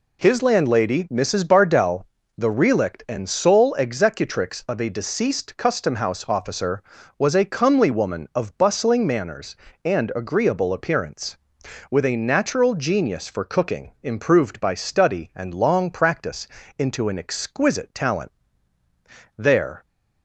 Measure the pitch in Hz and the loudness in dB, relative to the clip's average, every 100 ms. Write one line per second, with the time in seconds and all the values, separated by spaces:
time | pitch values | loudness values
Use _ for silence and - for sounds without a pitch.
0 | _ _ 180 247 254 214 135 117 110 135 | _ _ 2 4 2 4 4 4 2 -2
1 | 180 120 139 208 170 185 190 151 92 90 | -2 -2 0 -2 4 4 6 4 2 -2
2 | - _ _ - 113 107 214 214 98 - | -10 _ _ -4 -2 2 2 2 0 -4
3 | - 104 95 - 170 208 254 165 127 123 | -10 -8 -8 0 4 6 4 2 -4 0
4 | 214 - 143 - 90 - - 113 113 101 | 0 0 -4 -2 -4 -6 -8 -4 -4 -4
5 | - - 247 269 - - 240 - 165 113 | -8 -4 -2 -4 -10 -2 -2 0 -4 -2
6 | 107 92 - 104 - - 90 98 _ - | -4 -6 -4 -4 -4 -6 -4 -6 _ -20
7 | - _ 143 180 196 - 254 277 190 110 | -20 _ 0 2 0 0 2 4 2 2
8 | 98 85 76 - 107 _ 196 - 226 240 | -2 -4 -6 -6 -6 _ 0 2 0 2
9 | 190 117 85 71 - - - _ 165 185 | 0 -2 -4 -10 -16 -20 -20 _ -2 0
10 | 113 120 117 180 220 95 92 92 - 151 | -2 -4 -2 0 0 0 -2 -2 -2 -2
11 | 80 - - - _ _ - - - 135 | -4 -10 -14 -14 _ _ -20 -20 0 0
12 | 135 120 113 151 - 254 247 196 135 202 | 2 0 0 0 0 2 2 0 -2 0
13 | 135 85 - - 95 - 175 73 67 _ | 0 -4 -8 -8 -2 -2 -2 -6 -10 _
14 | 135 113 - 170 123 - 101 92 - - | -8 -6 4 4 4 -2 -4 -4 -2 2
15 | 185 90 80 - 92 87 123 180 185 - | 2 0 -10 -12 -10 -2 0 2 -2 0
16 | 165 160 - - - - - - 135 127 | 0 0 -8 -10 -16 -20 -18 -4 -4 -2
17 | 107 92 - - - - 285 147 - - | -4 -4 -8 -10 -10 0 0 0 -8 -4
18 | 135 92 65 _ _ _ _ _ _ _ | -2 -2 -6 _ _ _ _ _ _ _
19 | _ - _ - 120 120 69 - _ _ | _ -20 _ -2 2 2 0 -10 _ _
20 | _ _ | _ _